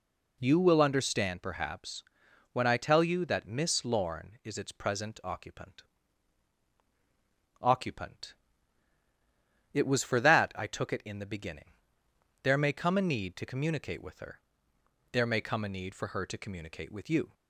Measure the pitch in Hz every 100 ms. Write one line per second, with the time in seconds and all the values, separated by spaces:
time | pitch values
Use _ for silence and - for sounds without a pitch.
0 | _ _ _ _ 127 165 185 160 143 135
1 | - - 95 90 95 85 76 80 - -
2 | _ _ _ _ _ 123 120 120 - 156
3 | 170 180 165 98 87 120 170 - 123 113
4 | 87 80 92 104 113 104 98 - 107 101
5 | 107 - 92 90 90 - 92 - _ _
6 | _ _ _ _ _ _ _ _ _ _
7 | _ _ _ _ _ _ 120 127 - -
8 | 78 - - - _ _ _ _ _ _
9 | _ _ _ _ _ _ _ 143 135 135
10 | - 123 135 156 98 101 107 - 127 123
11 | 110 101 98 104 98 73 - _ _ _
12 | _ _ _ _ 131 139 147 - 170 190
13 | 185 127 90 - - 127 156 147 - 85
14 | 90 - - - _ _ _ _ _ _
15 | _ 123 117 110 - 113 104 95 92 -
16 | 104 101 92 110 - 90 80 - 80 104
17 | - 156 - _